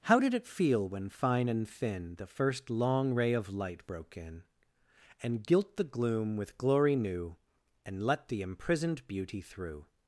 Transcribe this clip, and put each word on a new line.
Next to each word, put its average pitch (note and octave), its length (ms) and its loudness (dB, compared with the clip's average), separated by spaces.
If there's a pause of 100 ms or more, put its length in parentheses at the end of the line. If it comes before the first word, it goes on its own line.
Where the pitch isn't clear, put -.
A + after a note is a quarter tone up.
How A#3 140 6
did C4 140 2
it A#3+ 140 -2
feel A#2 420 2
when, G2 200 -6
fine B2 380 2
and A2+ 220 -2
thin, F2+ 460 -6
The G2 100 -10
first C3 460 -2
long C3 420 2
ray A#2+ 200 2
of G2+ 200 -4
light F#2+ 340 -6
broke E2+ 320 -10
in, E2 260 -12 (800)
And A#2 240 -4
gilt F#3+ 300 2
the G3+ 80 -2
gloom A2+ 540 0
with G2+ 200 -6
glory C#3 380 4
new, F2+ 400 -2 (500)
And F#2+ 160 -6
let B2 280 0
the G#2+ 120 -2
imprisoned D3+ 680 -2
beauty F#2+ 320 -6
through D#2 480 -10 (180)